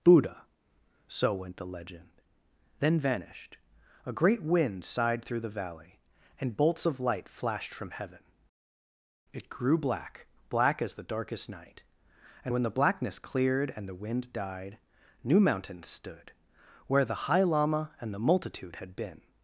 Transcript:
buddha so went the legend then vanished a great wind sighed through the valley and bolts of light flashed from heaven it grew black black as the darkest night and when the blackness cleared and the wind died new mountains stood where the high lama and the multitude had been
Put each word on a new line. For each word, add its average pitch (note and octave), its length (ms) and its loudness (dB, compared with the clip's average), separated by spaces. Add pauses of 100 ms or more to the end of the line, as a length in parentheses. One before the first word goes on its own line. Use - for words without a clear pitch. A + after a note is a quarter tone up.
buddha E3+ 420 8 (640)
so - 240 0
went F#2 260 -6
the F#2 80 -8
legend F2 440 -10 (720)
then D#3+ 200 4
vanished B2 600 -4 (440)
a C3 80 -6
great F#3+ 300 2
wind D3+ 420 2
sighed A#2 400 0
through A#2+ 200 -4
the A2 80 -6
valley F2+ 500 -8 (400)
and B2 160 -2
bolts D#3+ 320 2
of C#3 140 0
light A#2 280 -2
flashed - 460 -6
from G2 160 -10
heaven F#2 300 -12 (1120)
it - 180 -12
grew C3 260 2
black B2+ 520 -4 (220)
black B2+ 340 2
as G#2 100 -6
the G#2 80 -14
darkest A2 480 -6
night E2+ 320 -16 (600)
and A#2 100 -2
when B2 120 2
the A2+ 80 0
blackness C#3 500 0
cleared C3 560 0
and G2+ 100 -8
the F#2 80 -8
wind A#2 380 -6
died G2 460 -8 (440)
new C#3 160 4
mountains G2 480 0
stood - 460 -10 (540)
where C3+ 180 4
the A2 100 -2
high E3+ 280 2
lama D#3 560 0
and A2 140 -6
the G2+ 60 -6
multitude A#2 560 0
had F#2 200 -12
been F2+ 280 -8 (200)